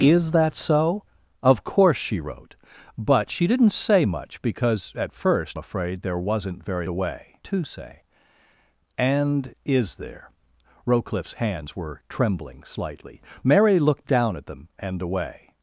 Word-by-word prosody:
"Is 160 +3 +6
that 160 -2 +4
so?" 160 +6 +2 0.4
"Of 130 -3 +6
course 190 -6 +5
she 105 - -3
wrote; 75 -1 -11 0.4
but 125 +4 +3
she 175 - 0
didn't 235 +3 +6
say 200 -2 +4
much, 90 - -4
because, 115 -5 -1
at - - -4
first, - - 0
Afraid, 90 0 -5
there 90 -3 -3
wasn't 95 -1 -3
very 90 -3 -3
away 90 0 -5
to 195 -4 -2
say." - - -14 1.0
"And 140 0 +1
is 130 -8 +1
there?" - - -13 0.6
Rowcliffe's 120 -1 0
hands 90 -10 -4
were 80 -5 -8
trembling 95 - -2
slightly. - - -9 0.2
Mary 195 +7 +6
looked 150 -1 +2
down 120 -8 +2
at - - -12
them 75 +1 -14
and 95 -2 -6
away. 90 +1 -5
120 Hz, 140 wpm, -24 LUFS, 90-155 Hz, 1.0 s, Is